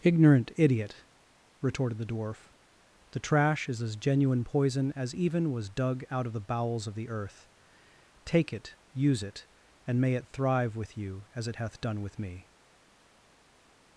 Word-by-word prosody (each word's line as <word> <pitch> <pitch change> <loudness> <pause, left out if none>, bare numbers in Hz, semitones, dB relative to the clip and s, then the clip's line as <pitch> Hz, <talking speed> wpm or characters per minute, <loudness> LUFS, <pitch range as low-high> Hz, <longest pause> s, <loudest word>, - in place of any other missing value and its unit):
"Ignorant 155 -8 +8
idiot!" 125 -10 +3 0.6
retorted 125 -3 -1
the 115 - -5
Dwarf; 110 -1 -7 0.6
"the - - -5
trash 150 0 +3
is 120 -3 -4
as 110 -2 -4
genuine 135 +2 +3
poison 135 +1 +1
as 130 -3 -5
even 170 -3 +1
was 115 -6 -5
dug 130 +5 -2
out 130 -2 -2
of 120 - -5
the 115 - -5
bowels 115 +1 -3
of 110 - -8
the 115 +2 -8
earth. 105 -4 -9 0.7
Take 165 -3 +2
it - - -11 0.2
use 135 -4 +3
it, 100 0 -10 0.4
and 125 0 0
may 130 0 +3
it 125 - -4
thrive 130 -4 +1
with 105 0 -8
you 100 -1 -9
as 120 0 -5
it 115 - -8
hath 115 -3 -7
done 110 -4 -3
with 100 -1 -9
me!" 95 -3 -10
120 Hz, 165 wpm, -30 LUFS, 110-135 Hz, 0.7 s, Ignorant